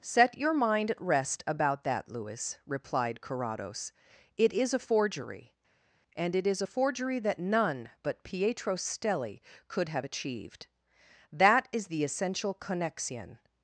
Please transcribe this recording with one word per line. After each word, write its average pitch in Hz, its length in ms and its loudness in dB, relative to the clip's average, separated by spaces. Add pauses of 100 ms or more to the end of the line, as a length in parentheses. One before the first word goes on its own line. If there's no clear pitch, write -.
"Set 240 320 6
your 311 200 0
mind 214 340 2
at - 100 -2
rest 143 460 0
about 147 380 0
that, 123 260 -2
Louis," 110 560 -8
replied 131 560 -2
Carrados. 110 720 -6 (420)
"It 220 160 6
is 247 220 0
a 254 60 0
forgery, 175 760 -2 (640)
and 175 180 -2
it 185 120 2
is 196 160 0
a 196 40 0
forgery 254 540 -2
that 208 220 -2
none 180 500 0 (140)
but - 200 -4
Pietro 196 520 -2
Stelli 156 680 -4 (260)
could 175 220 -2
have 139 160 -2
achieved. 127 640 -8 (640)
That 202 400 6
is 220 160 -4
the 160 160 0
essential 190 500 -2
connexion. 156 880 -6 (240)